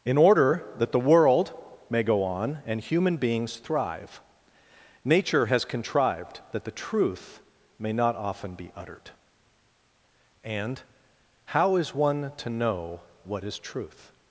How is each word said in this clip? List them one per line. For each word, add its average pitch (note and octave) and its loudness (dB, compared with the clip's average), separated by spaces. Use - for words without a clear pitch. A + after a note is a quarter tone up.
In B2+ 2
order E3 6
that - 0
the B2+ 2
world D3+ 6
may A#2 0
go G#2 2
on G2+ -4
and A2 -4
human E3+ 0
beings A#2 -2
thrive, G2+ -6
nature D3 2
has A#2+ 2
contrived A#2 -2
that - -6
the A2 -8
Truth - -4
may A2 -4
not A#2 2
often G2 -8
be F2 -14
uttered. F2 -16
And A2 -6
how F#3+ 2
is E3+ -2
one C#3+ -2
to - -8
know G2 -4
what F#2+ -6
is G2+ -8
Truth? - -12